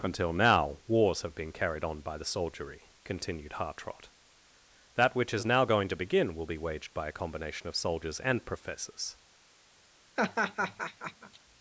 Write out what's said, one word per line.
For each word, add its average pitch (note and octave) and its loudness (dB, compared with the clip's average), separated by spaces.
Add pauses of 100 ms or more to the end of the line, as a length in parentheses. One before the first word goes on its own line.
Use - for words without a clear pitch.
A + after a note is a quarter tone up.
"Until F2 0
now E2+ 6
wars A2 4
have E2 -8
been D#2+ -6
carried D#2+ -2
on D#2 -4
by D#2 -8
the D#2 -8
soldiery," D2+ -6 (120)
continued D#2+ -6
Hartrott. - -8 (880)
"That B2+ 6
which B2 2
is G#2+ 0
now B2+ 6
going G#2+ 4
to F#2 -2
begin A2 2
will D#2+ -4
be D#2+ -4
waged D#2 -6
by D#2 -2
a D#2 -10
combination D#2 -6
of E2 -4
soldiers D#2+ -2
and B2+ 0
professors. - -8 (2500)